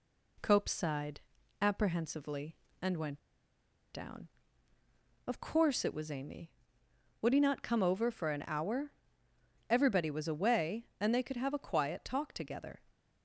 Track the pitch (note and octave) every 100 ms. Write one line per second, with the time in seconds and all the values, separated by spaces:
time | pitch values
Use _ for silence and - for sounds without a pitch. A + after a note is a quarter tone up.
0 | _ _ _ - - G3+ - - E3 D3+
1 | D3 D3 - _ _ _ G#3 G3+ G3+ E3+
2 | D#3+ D3+ D3 D3 D3+ - _ _ F#3 E3+
3 | D3+ C#3+ _ _ _ _ _ _ _ -
4 | - - E3+ _ _ _ _ _ _ _
5 | _ _ - B3 - D#4+ D#4+ B3+ E3 -
6 | D#3 C3+ D3 - E3+ _ _ _ _ _
7 | _ _ A3+ C#4 C#4+ C4+ - A#3 F3+ F#3+
8 | A#3 - D#3 D3 - D3+ E3+ B3+ D4 _
9 | _ _ _ _ _ _ _ B3 C4+ G3
10 | D#3 D3 D3+ D3+ G#3 A3+ D#3 A3 - _
11 | G#3+ A#3+ B3 A#3+ C4+ C#4 - D#3+ C#3+ E3+
12 | - C4 D4+ - C#3+ - - - _ _
13 | _ _